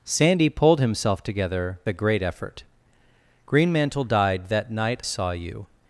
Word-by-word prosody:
Sandy 160 +2 +4
pulled 155 +2 +4
himself 110 -5 0
together 95 -3 -4
a - - 0
great 105 +2 0
effort. 90 -2 -7 0.8
"Greenmantle 145 -2 +1
died 100 -4 +1
that 110 +2 -2
night 110 +2 -3
saw 90 -2 -3
you. 90 +5 -10
110 Hz, 130 wpm, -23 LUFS, 95-140 Hz, 0.8 s, Sandy